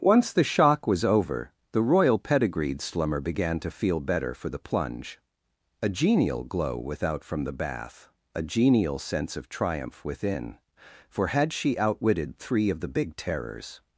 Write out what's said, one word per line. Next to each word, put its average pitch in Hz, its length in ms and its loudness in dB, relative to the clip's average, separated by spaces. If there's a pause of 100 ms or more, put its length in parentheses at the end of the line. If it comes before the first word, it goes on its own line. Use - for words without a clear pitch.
Once 226 300 6
the 170 100 4
shock 147 440 4
was 101 180 2
over, 85 460 2 (220)
the 110 100 4
Royal 139 340 4
pedigreed 82 640 0
Slummer 76 380 -2
began 82 400 -2
to 85 100 -4
feel 87 300 0
better 69 340 -2
for - 160 -8
the 71 80 -8
plunge. 64 640 -4 (640)
A 107 60 0
genial 98 540 2
glow 69 320 -2
without 73 480 -4
from 76 200 -4
the 67 80 -4
bath, 67 580 -8 (240)
a - 80 -4
genial 104 560 2
sense 76 400 -4
of 71 100 -10
triumph 78 580 -6
within, 71 520 -6 (520)
for 95 180 -2
had 147 240 0
she - 260 -2
outwitted 101 600 0
three 107 320 0
of 85 100 -2
the 80 80 -6
big 80 300 -6
Terrors? 57 640 -8 (160)